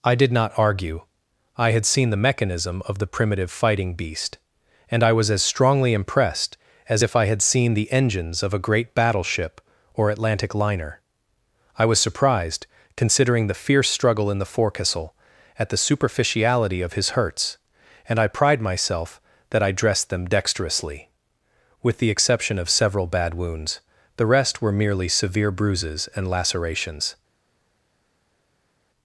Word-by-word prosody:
I 120 0 +4
did 135 0 +4
not 115 -3 +1
argue. 95 -7 0 0.6
I 115 -1 +3
had 115 -1 +1
seen 130 0 +4
the 105 - -1
mechanism 95 -7 -1
of 100 - -5
the 105 - -3
primitive 100 -2 -2
fighting 100 -5 0
beast, 80 -2 -7 0.5
and 115 0 +1
I 115 0 +6
was 110 -1 +2
as 100 -3 +2
strongly 130 -2 +3
impressed 100 -3 0 0.3
as 110 0 +2
if 120 0 +2
I 115 - +4
had 105 -1 -1
seen 120 +4 +4
the 105 0 -2
engines 95 -11 0
of 100 0 -3
a 100 -3 -3
great 110 +1 0
battleship 115 -3 0 0.3
or 105 -1 +1
Atlantic 105 -1 -2
liner. 100 -7 -3 0.8
I 110 - +3
was 110 -3 +4
surprised, 110 -14 +1 0.3
considering 120 -1 +3
the 100 - -3
fierce 140 +4 +3
struggle 110 -4 +1
in 100 - -3
the 95 - -3
forecastle, 100 -7 -2 0.4
at - - -3
the - - -3
superficiality 110 -5 +1
of 90 -1 -6
his - - 0
hurts, - - -1 0.5
and 115 0 -1
I 110 -2 +3
pride 145 +3 +3
myself 90 -4 -3 0.3
that 110 - +1
I 95 -1 +1
dressed 105 +1 +1
them 90 -2 -5
dexterously. 75 -4 -2 0.7
With 120 -2 0
the 120 - +1
exception 110 0 +2
of 90 -1 -5
several 100 -3 +3
bad 85 -1 -2
wounds, 80 -3 -6 0.3
the 115 - 0
rest 135 +2 +3
were 110 -3 0
merely 100 -3 -1
severe 105 +1 +1
bruises 90 -5 -3
and 100 - -5
lacerations. 85 -4 -2
105 Hz, 155 wpm, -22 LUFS, 90-115 Hz, 0.8 s, I